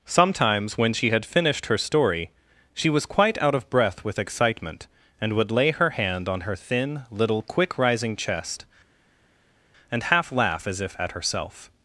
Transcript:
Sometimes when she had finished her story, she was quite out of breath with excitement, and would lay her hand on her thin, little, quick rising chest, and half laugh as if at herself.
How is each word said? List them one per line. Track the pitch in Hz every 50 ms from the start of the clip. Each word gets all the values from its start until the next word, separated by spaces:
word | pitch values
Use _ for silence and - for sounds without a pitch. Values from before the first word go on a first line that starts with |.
| _
Sometimes | - - - 180 190 185 - 123 110 107 104 104 104 - -
when | 117 113 110
she | - - 113
had | 113 113 104
finished | - - 170 170 156 139 - -
her | - 113 98
story, | - - - 151 139 104 85 85 82 - _ _ _ _ _ _ _ _ _
she | - - 160
was | 151 151 -
quite | - - - 202 220 214 -
out | - 147 139
of | 135 - _
breath | - 127 117 98 - - -
with | 107 95 -
excitement, | 101 - - - 120 117 110 - - 82 80 - - _ _ _ _ _ _ _
and | 110 110 107
would | 110 110 104
lay | 113 120 135 156
her | 151 - 175 160
hand | - - 107 95 92 92 90 95
on | 95 95
her | 90 107 98
thin, | - - - 127 123 131 143 151 147 127 -
little, | 110 101 113 110 110 110
quick | - - - - 180 180 - -
rising | 131 123 120 110 117 113 107
chest, | - - - 95 80 - - - - - _ _ _ _ _ _ _ _ _ _ _ _ _ _ _ _ _ _ _ _ _ _ - _ _
and | 120 120 -
half | - 175 175 165 -
laugh | 135 123 117 92 80 82 -
as | 104 92 95
if | 98 90 - -
at | 90 87 -
herself. | 87 - - - 98 80 92 - - - - _ _